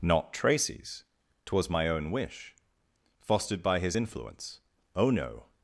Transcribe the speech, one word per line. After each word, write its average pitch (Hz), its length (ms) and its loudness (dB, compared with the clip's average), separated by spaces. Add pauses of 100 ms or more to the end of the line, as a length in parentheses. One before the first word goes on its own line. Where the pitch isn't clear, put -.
"Not 85 320 2
Tracy's. - 680 0 (420)
'Twas 92 240 2
my 82 180 2
own 78 220 0
wish." - 460 -6 (640)
"Fostered 104 420 0
by 92 180 2
his 90 160 0
influence?" 85 680 -6 (340)
"Oh, 113 140 4
no!" 64 400 -2 (140)